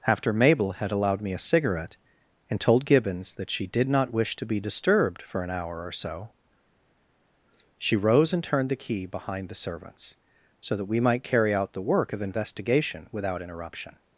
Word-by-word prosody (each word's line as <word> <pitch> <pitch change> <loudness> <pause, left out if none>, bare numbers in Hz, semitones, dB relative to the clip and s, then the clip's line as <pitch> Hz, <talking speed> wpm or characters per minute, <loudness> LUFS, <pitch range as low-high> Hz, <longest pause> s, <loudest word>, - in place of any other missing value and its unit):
After 125 -4 +1
Mabel 120 -3 +4
had 100 +2 -6
allowed 100 -1 0
me 100 -2 -5
a 90 - -6
cigarette 125 - +3 0.5
and - - -3
told 120 +4 +4
Gibbons 100 -10 +2
that 95 - -7
she 100 - -2
did 120 +7 0
not 135 -3 0
wish 115 -1 -1
to - - -7
be 110 -2 -3
disturbed 105 0 +3
for 95 - -7
an 90 - -8
hour 85 -1 -7
or 90 - -10
so, - - 0 1.5
she 110 - +1
rose 120 - +5
and 175 -2 -1
turned 135 -4 -1
the 135 - -1
key 105 -7 -6
behind 95 0 -9
the - - -11
servants, - - 0 0.4
so - - -3
that 100 -2 -6
we 110 +3 -1
might 120 +1 +1
carry 110 -4 +2
out 100 -1 -2
the 95 - -8
work - - 0
of 105 - -7
investigation 110 +8 -1
without 100 -4 -5
interruption. 85 -1 -12
105 Hz, 185 wpm, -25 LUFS, 95-125 Hz, 1.5 s, rose